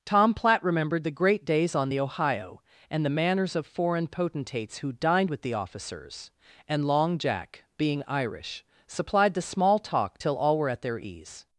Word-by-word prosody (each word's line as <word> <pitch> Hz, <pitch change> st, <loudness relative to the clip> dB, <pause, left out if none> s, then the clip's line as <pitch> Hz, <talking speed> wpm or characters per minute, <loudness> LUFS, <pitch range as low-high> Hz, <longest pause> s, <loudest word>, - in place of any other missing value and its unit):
Tom 210 Hz, +2 st, +6 dB
Platt 225 Hz, -2 st, +4 dB
remembered 165 Hz, -2 st, 0 dB
the 165 Hz, -, -2 dB
great 190 Hz, +7 st, +2 dB
days 160 Hz, +1 st, +1 dB
on 135 Hz, -2 st, +1 dB
the 135 Hz, 0 st, -1 dB
Ohio 140 Hz, -1 st, -2 dB, 0.3 s
and 155 Hz, -1 st, -1 dB
the -, -, +1 dB
manners 175 Hz, +4 st, +1 dB
of 155 Hz, -4 st, -2 dB
foreign 175 Hz, -2 st, -1 dB
potentates 140 Hz, -, -5 dB
who 140 Hz, -2 st, -5 dB
dined 170 Hz, +9 st, +2 dB
with 145 Hz, -6 st, -6 dB
the 125 Hz, -3 st, -3 dB
officers; -, -, -9 dB, 0.4 s
and 150 Hz, -1 st, 0 dB
Long 155 Hz, +4 st, +2 dB
Jack, -, -, -4 dB
being 145 Hz, -2 st, 0 dB
Irish, 135 Hz, -3 st, -5 dB, 0.2 s
supplied 200 Hz, -1 st, +2 dB
the 180 Hz, -, -1 dB
small 195 Hz, +4 st, +3 dB
talk -, -, -3 dB
till 145 Hz, -4 st, -1 dB
all 150 Hz, +3 st, +3 dB
were 145 Hz, -3 st, 0 dB
at 120 Hz, -, -5 dB
their 115 Hz, -3 st, -4 dB
ease. 85 Hz, -7 st, -14 dB
155 Hz, 180 wpm, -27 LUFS, 140-180 Hz, 0.4 s, Tom